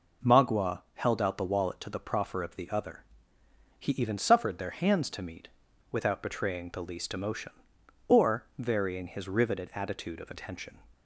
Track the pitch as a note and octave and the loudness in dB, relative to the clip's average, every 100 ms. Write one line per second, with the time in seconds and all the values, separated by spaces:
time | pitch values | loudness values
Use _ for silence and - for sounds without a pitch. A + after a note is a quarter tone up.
0 | _ _ A#2+ B2+ B2+ A2 F#2+ F#2 _ - | _ _ 8 8 8 2 0 -4 _ -2
1 | B2+ A2 G2 - F#2 G2 F#2 - - G2+ | 0 2 0 0 0 0 0 -4 -8 -8
2 | - G#2+ G2 F#2 E2+ - F2 G#2+ F#2+ - | -4 -2 -2 -4 -6 -8 -4 -4 -4 -16
3 | - - _ _ _ - - _ - C3+ | -20 -20 _ _ _ -20 -20 _ -4 -2
4 | A2 G#2 - A#3 A2+ F2 - - F#3 G3 | -2 -2 4 4 4 -6 -8 -2 0 0
5 | - - F2 E2 - _ _ _ _ A#2 | 0 -6 -8 -10 -20 _ _ _ _ -2
6 | G#2 G2 G2+ - G2+ F2+ F2 F#2+ F2+ E2+ | -2 -2 -6 -4 -4 -4 -6 -8 -8 -8
7 | - F#2 G2+ A2 - - _ _ - _ | -6 -4 -4 -4 -10 -18 _ _ -20 _
8 | - B3 C3 A2+ - - B2 A2 F#2+ F#2 | 4 6 6 2 -4 -8 -2 0 0 -4
9 | F2+ - F#2+ G2+ A#2 F#2 F2 G2+ G2 G2+ | -8 -8 -2 2 2 0 -4 -6 -6 -6
10 | - E2 E2 - - F2+ - - - - | -6 -10 -12 -12 -10 -10 -12 -16 -20 -20